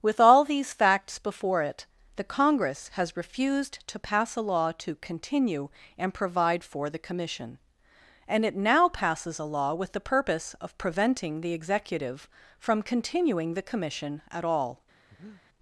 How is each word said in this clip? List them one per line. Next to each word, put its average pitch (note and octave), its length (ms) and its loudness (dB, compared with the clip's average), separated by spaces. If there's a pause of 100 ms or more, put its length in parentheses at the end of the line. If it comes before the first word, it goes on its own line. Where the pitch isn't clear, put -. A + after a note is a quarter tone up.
"With G#3+ 160 2
all B3 240 12
these C#4+ 300 -2
facts G3 460 2
before F#3+ 420 -2
it, D3 240 -4 (300)
the G3+ 80 -6
Congress C4 720 2
has F3 220 -2
refused C4+ 720 -4
to - 120 -12
pass G#3+ 360 -2
a A#3 60 -4
law E3+ 380 0
to E3 160 -8
continue E3+ 760 -2 (260)
and F#3 160 -4
provide F3 520 0
for D3 260 -6
the D#3 80 -8
commission; D#3+ 640 -8 (680)
and A3 160 0
it A3 120 -2
now A#3+ 340 4
passes E3 480 -4
a D#3 80 -6
law C#3+ 300 -2
with F3+ 160 -6
the G3+ 100 -6
purpose A3 540 -2
of - 240 -14
preventing F#3 640 -2
the E3+ 120 -4
Executive D#3+ 760 -4 (300)
from G#3+ 240 0
continuing A3+ 720 0
the F#3 80 -4
commission D3+ 720 -6
at E3+ 120 -8
all. C#3+ 380 -2 (800)